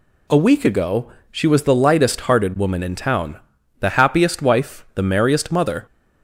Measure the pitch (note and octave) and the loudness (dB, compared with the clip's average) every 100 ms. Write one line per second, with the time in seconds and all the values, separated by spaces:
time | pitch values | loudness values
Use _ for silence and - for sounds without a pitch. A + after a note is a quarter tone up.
0 | _ _ _ D3 G3 C#4+ - G2 F2 G#2+ | _ _ _ 2 4 2 2 0 -2 -4
1 | B2 - _ - D#3+ D3 C#3+ B2+ C#3 E3 | -6 -20 _ -4 0 2 2 2 4 4
2 | B2 - - B2 F#2+ F#2 G2 F2+ F2+ F2+ | 0 -2 0 0 0 -2 -4 -2 -6 -6
3 | C3+ A#2 D#2+ D2+ _ _ _ _ G2 - | -4 -4 -6 -12 _ _ _ _ -2 2
4 | C3+ E3+ E3+ - C3+ A#2 C3+ - - - | 2 2 0 0 0 0 -2 -16 -12 -4
5 | F#2+ F#2+ A#2+ D3 - E3+ E3+ - - _ | -2 0 0 0 -2 -2 -2 -6 -12 _
6 | _ _ | _ _